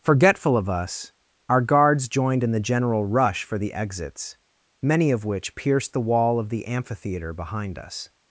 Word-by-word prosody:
Forgetful 155 -3 +5
of 100 -4 -2
us, 90 -2 -5 0.4
our 125 +1 +4
guards 145 +1 +4
joined 130 +1 0
in 115 -1 +1
the 110 - 0
general 115 -1 0
rush 105 -3 +1
for 110 - -6
the 105 0 -4
exits, 95 -5 -8 0.5
many 155 +2 +3
of 115 -4 -2
which 100 -3 -4
pierced 140 -2 -1
the 130 - -1
wall 115 0 +2
of 110 -2 -5
the 110 -2 -5
amphitheater 105 -8 -6
behind 95 +3 -8
us. - - -10
115 Hz, 175 wpm, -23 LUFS, 105-130 Hz, 0.5 s, Forgetful